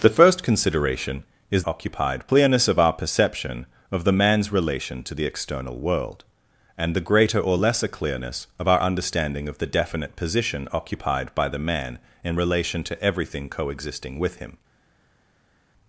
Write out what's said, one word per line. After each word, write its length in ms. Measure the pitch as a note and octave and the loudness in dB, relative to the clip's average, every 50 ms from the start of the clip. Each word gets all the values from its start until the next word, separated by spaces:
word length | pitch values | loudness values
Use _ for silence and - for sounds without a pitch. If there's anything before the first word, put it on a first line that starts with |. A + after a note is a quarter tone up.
The 160 | - A2 - | 6 6 8
first 240 | - E3+ F#3 F3+ F#3 | 8 8 8 6 2
consideration 840 | - - A2 - - F#2+ D#2 D#2 D2 C2+ C2 A#1+ - - C2+ C2+ - _ _ _ _ _ | 0 0 0 2 2 0 0 0 0 0 -2 -4 -6 -8 -8 -10 -12 _ _ _ _ _
is 120 | G2+ F#2+ E2 | -2 0 0
occupied 640 | F2 - - - D#2+ - - C#2+ C2+ C2+ C2+ - | 0 -6 -4 -8 -10 -4 -2 -2 -2 -2 -4 -2
clearness 440 | - B2+ C#3+ C#3+ C3+ C3 B2 - - | 4 4 6 6 6 4 4 4 2
of 100 | F2+ E2 | 4 6
our 140 | E2+ E2 - | 4 4 4
perception 720 | - D#2+ D#2 - - G#2+ F#2 - - - C#2 B1 A#1+ B1 _ _ _ _ _ | 0 -6 -2 2 2 2 2 0 -6 -8 -8 -8 -10 -12 _ _ _ _ _
of 140 | G2 F2+ E2+ | -6 0 2
the 80 | G2 F#2+ | 4 4
man's 360 | F#2+ G2+ G#2 G#2+ G#2+ G2+ - | 6 6 4 4 2 0 0
relation 540 | G2+ F#2+ E2+ D#2+ C#2 B1+ - - C#2 B1+ B1 | 0 0 0 0 -2 -4 -6 -8 -10 -10 -10
to 120 | - - | -10 -6
the 100 | C#2+ D2+ | -4 -4
external 520 | C#2 - - - - D2+ C2+ C2 B1+ B1 | -4 -4 -8 -8 -6 -6 -8 -6 -8 -10
world 460 | B1 C#2 E2+ F2+ D2 B1 A1 - - - _ _ _ _ _ _ _ _ _ _ | -4 -2 0 0 0 -2 -6 -10 -16 -20 _ _ _ _ _ _ _ _ _ _
and 180 | - E2+ E2+ E2 | -4 -2 0 0
the 140 | F#2 F2 - | -2 0 4
greater 320 | G#2 G#2+ A2 G#2+ - G#2 | 6 6 6 6 4 0
or 160 | - F#2 F2+ | 2 2 2
lesser 320 | F2+ G2+ A2+ A#2 - A#2 | 2 2 2 0 0 -4
clearness 580 | G2+ - - E2 D2+ C2+ B1+ B1 B1 B1 - - _ _ - | -6 -4 -4 -4 -4 -4 -4 -6 -8 -10 -12 -14 _ _ -4
of 80 | F2 | 2
our 120 | F#2 F#2 - | 2 4 4
understanding 680 | - F#2 F#2 F2 E2 - - F2 D#2 D2 C#2+ C#2+ D2 | 4 0 0 -2 -4 -2 -2 -2 -2 -2 -4 -4 -6
of 100 | D2 C#2+ | -6 -4
the 80 | - E2 | -6 -6
definite 500 | C#2+ D2 F2 E2 - - D#2+ D2 - - | 0 0 0 0 0 -4 -6 -6 -8 -6
position 520 | - F2+ D#2+ F2 A#2 A2 - - C#2+ C#2 - | -6 -6 -2 -2 -2 -2 -2 -6 -6 -6 -4
occupied 600 | - E2 - - - - - D2 C#2 C2+ C2 - _ | -6 -6 -4 -6 -10 -6 -2 -2 -2 -2 -4 -4 _
by 140 | D2 D2 | -2 -2
the 100 | C#2+ C#2+ | -2 -2
man 400 | C#2+ D2+ E2 E2 D2 C2+ B1 B1 - _ _ _ _ - | -4 -2 -2 -2 -2 -4 -8 -12 -14 _ _ _ _ -6
in 120 | F2 E2+ | -4 -2
relation 480 | E2+ F2 F2 F2 F2 E2+ - - E2+ D#2 | 0 0 0 0 0 -2 -2 -4 -6 -6
to 180 | - - - | -6 -8 -2
everything 460 | G2 G2+ F2 F2+ D#2+ - - D2 C#2 | -2 -2 0 0 -6 -4 -6 -10 -10
coexisting 720 | C#2+ - - D#2 C#2+ C#2+ C2 D2 D2 C#2 - - C2 C2 D2 | -8 -6 -6 -6 -6 -6 -8 -10 -10 -10 -10 -12 -10 -4 -4
with 160 | F2 F2 - | -4 -4 -4
him. 220 | - - A1+ - _ _ _ _ _ _ _ _ _ _ _ _ _ _ _ _ _ _ _ _ _ _ _ _ _ _ | -6 -16 -16 -16 _ _ _ _ _ _ _ _ _ _ _ _ _ _ _ _ _ _ _ _ _ _ _ _ _ _